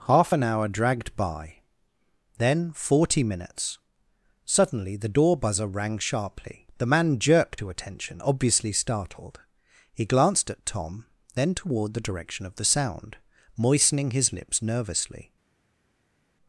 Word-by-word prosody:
Half 175 +1 +5
an 165 -7 +3
hour 110 -2 -1
dragged 115 +4 -1
by 80 -5 -6 0.8
then 150 +8 +1
forty 155 +1 +2
minutes. 100 -8 -5 0.7
Suddenly 115 - +1
the 110 +2 -6
door 155 +10 +4
buzzer 110 - -1
rang 105 +2 -5
sharply. 95 - -6
The 125 - -2
man 150 0 +3
jerked 160 +8 +4
to 100 -3 -9
attention, 85 -1 -11
obviously 125 -5 +2
startled. 105 -4 -4 0.5
He 115 - -4
glanced 165 - +3
at - - -14
Tom, 95 +9 -7 0.3
then 140 +9 0
toward 110 - -4
the 115 -2 -6
direction 90 0 -8
of 95 +4 -14
the 105 - -8
sound, 135 +5 +1 0.4
moistening 140 +3 +4
his 125 -2 +3
lips 90 +5 -2
nervously. 110 -6 -4
115 Hz, 130 wpm, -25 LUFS, 105-140 Hz, 0.8 s, Half